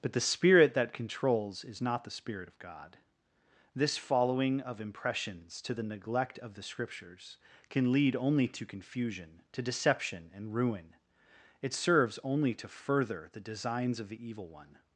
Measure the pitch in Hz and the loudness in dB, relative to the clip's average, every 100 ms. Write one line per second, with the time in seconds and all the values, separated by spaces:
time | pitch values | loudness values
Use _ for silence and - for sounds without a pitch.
0 | 120 123 - - 175 185 143 131 120 - | 0 0 0 4 8 10 10 6 0 -2
1 | 113 - 139 117 104 95 - 104 123 120 | -8 0 2 2 0 -10 -14 -4 -2 -2
2 | - - - 101 87 _ 87 78 78 - | -4 -10 -8 -8 -10 _ -14 -14 -16 -20
3 | _ _ _ _ _ _ _ 131 143 - | _ _ _ _ _ _ _ -2 -2 -2
4 | - 127 123 127 131 135 127 110 107 95 | 0 4 4 2 2 0 -4 -8 -10 -4
5 | 123 120 - 87 85 - - 117 110 107 | -2 -2 -6 -10 -14 -12 -6 -4 -4 -8
6 | 107 123 131 - 117 101 - - 117 - | -4 -2 -2 -6 -14 -14 -12 -8 -8 -10
7 | 90 90 - - - - _ 135 123 135 | -16 -18 -20 -20 -20 -20 _ 0 4 4
8 | 143 123 131 147 123 - 110 98 - 123 | 4 2 2 4 2 -2 -10 -10 -8 -4
9 | 120 92 82 82 _ - 123 120 156 131 | -4 -4 -12 -20 _ -6 -4 0 2 2
10 | - 87 82 95 107 110 123 101 82 _ | -2 -10 -12 -12 -6 0 0 0 -10 _
11 | _ _ _ - - _ 135 - - 170 | _ _ _ -20 -20 _ -6 -2 4 6
12 | 120 - 135 143 139 110 107 - - 139 | 4 0 -2 2 2 0 -10 -10 0 2
13 | 117 92 80 107 101 107 120 117 123 113 | 2 -4 -8 -14 -10 -6 -4 -2 0 -2
14 | 104 110 117 107 87 78 73 73 _ | -6 -10 -10 -10 -12 -14 -20 -20 _